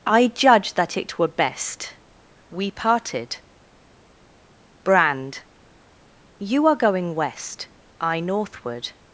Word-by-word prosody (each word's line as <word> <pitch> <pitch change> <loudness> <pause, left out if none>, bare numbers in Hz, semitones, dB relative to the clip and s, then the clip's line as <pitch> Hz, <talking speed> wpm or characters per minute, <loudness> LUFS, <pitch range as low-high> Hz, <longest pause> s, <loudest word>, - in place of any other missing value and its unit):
I 235 +3 +5
judge 230 -4 +5
that 175 -1 -1
it - - -6
were 165 - +3
best 160 - -3 0.6
We 195 +3 -5
parted. 225 - -2 1.5
Brand. 135 -8 +3 1.0
You 260 +10 0
are 310 - +6
going 185 - 0
west, 150 -6 -5 0.3
I 165 0 -1
northward. 175 - -6
190 Hz, 100 wpm, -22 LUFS, 165-225 Hz, 1.5 s, are